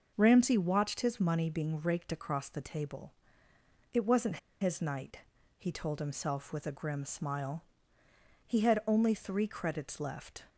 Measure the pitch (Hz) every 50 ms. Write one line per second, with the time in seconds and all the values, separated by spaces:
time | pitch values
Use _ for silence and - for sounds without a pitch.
0 | _ _ _ - 208 226 247 247 240 - 254 208 170 175 185 202 208 - - -
1 | - 240 233 - 190 170 165 165 165 165 156 160 151 156 160 151 151 175 170 175
2 | - - - - - - 151 139 - - - 147 139 - - 156 147 139 - 139
3 | 143 147 _ _ _ _ _ _ _ _ _ _ _ _ _ _ _ _ - 240
4 | 202 208 247 240 - 220 170 - _ _ _ _ 196 180 165 - 170 151 139 135
5 | 135 - - - - _ _ _ _ _ _ _ - 180 156 - - 156 151 139
6 | 151 143 139 - - 160 139 139 - - - 147 - 151 143 - - 156 147 143
7 | 139 - - - 156 147 143 143 139 135 147 165 - _ _ _ _ _ _ _
8 | _ _ _ _ _ _ _ _ _ _ - 220 208 233 220 214 - - 214 220
9 | 226 226 214 - - - 190 202 214 208 - - - 165 160 156 143 - - -
10 | 147 139 - - - - - - - - _